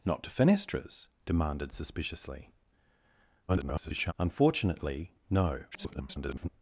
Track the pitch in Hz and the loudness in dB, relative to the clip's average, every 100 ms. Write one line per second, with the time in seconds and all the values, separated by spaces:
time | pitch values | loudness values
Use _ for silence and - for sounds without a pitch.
0 | 95 78 - - 143 202 - 69 - - | 0 0 -2 4 6 6 2 -4 -6 -14
1 | - _ - 85 78 73 73 - 78 - | -16 _ 0 2 2 -2 -6 -6 -6 -4
2 | 80 - - 69 - _ _ _ _ _ | -6 -6 -10 -12 -14 _ _ _ _ _
3 | _ _ _ _ - 92 69 71 80 82 | _ _ _ _ 0 2 2 -4 -4 -2
4 | - - 87 - 147 156 98 80 73 69 | -2 0 -2 4 4 4 0 0 -4 -4
5 | 82 _ _ 95 90 65 - - - - | -8 _ _ 2 4 0 -8 -10 -8 -8
6 | 69 71 71 69 - _ | -8 -6 -6 -6 -8 _